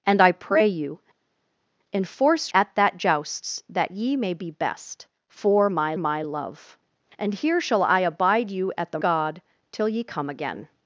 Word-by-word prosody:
And 200 Hz, 0 st, +5 dB
I 185 Hz, -1 st, +10 dB
pray 195 Hz, +4 st, +3 dB
you, 155 Hz, -5 st, -4 dB, 0.9 s
enforce 275 Hz, -, +1 dB
at 195 Hz, +1 st, +4 dB
that 200 Hz, -2 st, +3 dB
jousts 155 Hz, -3 st, -1 dB
that -, -, -1 dB
ye 235 Hz, +8 st, -2 dB
may 205 Hz, -9 st, -2 dB
be 175 Hz, 0 st, -9 dB
best, 155 Hz, -, -6 dB, 0.2 s
for 205 Hz, -1 st, +3 dB
my 155 Hz, -3 st, -1 dB
my 155 Hz, -3 st, -1 dB
love; 150 Hz, -2 st, -9 dB, 0.4 s
and 205 Hz, -1 st, -3 dB
here 325 Hz, -, +1 dB
shall 215 Hz, -, +2 dB
I 185 Hz, 0 st, +4 dB
abide 185 Hz, +6 st, +2 dB
you 190 Hz, 0 st, -3 dB
at 170 Hz, 0 st, -5 dB
the 160 Hz, -, -5 dB
God 160 Hz, -1 st, 0 dB, 0.3 s
till 215 Hz, 0 st, -1 dB
ye 225 Hz, +2 st, -2 dB
come 150 Hz, -9 st, -6 dB
again. 145 Hz, -, -7 dB
185 Hz, 165 wpm, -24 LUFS, 160-205 Hz, 0.9 s, I